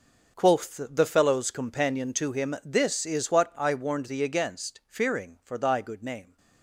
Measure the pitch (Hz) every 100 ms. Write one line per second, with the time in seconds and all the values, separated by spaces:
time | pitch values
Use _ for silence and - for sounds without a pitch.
0 | _ _ _ - 180 165 - - 135 143
1 | 151 160 147 131 120 - 123 139 143 131
2 | 127 127 147 127 139 147 147 147 190 -
3 | 160 151 - 170 170 - 147 139 135 147
4 | 131 135 143 165 143 90 - - _ -
5 | 247 180 90 85 _ 120 131 127 110 104
6 | 120 117 - _ _ _